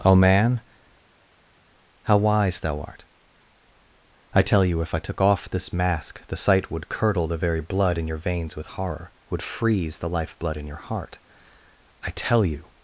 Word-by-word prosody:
O 95 0 +8
man, 100 +6 +5 1.4
how 105 - +4
wise 105 -3 +3
thou 75 -2 -3
art! - - -13 1.3
I - - +5
tell 100 -2 +5
you, 85 -2 +1
if 80 - -6
I - - 0
took - - -7
off 100 -1 +3
this 95 0 -1
mask, 90 -2 -2
the - - -5
sight 95 -1 +4
would 80 -2 -6
curdle 100 -6 0
the 85 +1 -3
very 80 -1 -1
blood 90 +2 0
in 80 - -3
your 80 0 -4
veins 85 -1 -4
with 75 - -8
horror 95 -1 -7 0.2
would - - -4
freeze 95 -9 -1
the 85 - -5
lifeblood 80 -1 -4
in 75 0 -8
your 75 - -10
heart. - - -8 0.9
I - - -3
tell 115 -4 +2
you!" 80 -1 -6
90 Hz, 175 wpm, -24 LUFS, 80-95 Hz, 1.4 s, O